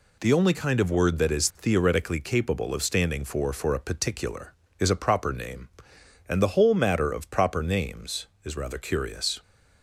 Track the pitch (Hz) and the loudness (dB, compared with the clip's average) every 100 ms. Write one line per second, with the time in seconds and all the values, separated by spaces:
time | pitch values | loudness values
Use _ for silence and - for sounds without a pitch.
0 | _ _ 110 151 190 - 147 123 92 87 | _ _ 2 4 4 2 0 0 2 4
1 | 90 80 78 73 - - 117 107 90 85 | 4 4 0 2 -2 -2 0 4 4 2
2 | - 82 - 123 120 76 58 71 - 95 | -2 -6 -2 -2 0 -4 -4 -4 -2 0
3 | 87 69 67 73 69 67 78 67 - 90 | 0 -2 -4 -2 -2 -2 -2 -2 -4 -4
4 | - - 60 52 - _ _ _ 95 95 | -4 -4 -6 -8 -14 _ _ _ 0 2
5 | - 101 - 64 58 64 64 - - - | 2 0 0 -6 -8 -12 -16 -20 -20 -20
6 | - _ - 90 101 - 220 208 110 85 | -20 _ -4 0 2 4 4 6 2 2
7 | 76 - - - 92 85 80 98 65 53 | 0 -2 -4 0 2 0 0 -2 -2 -10
8 | 53 - - _ - 73 64 67 - 78 | -10 -12 -12 _ -10 -8 -8 -10 -4 -2
9 | 62 52 - - _ _ _ _ | -2 -6 -6 -6 _ _ _ _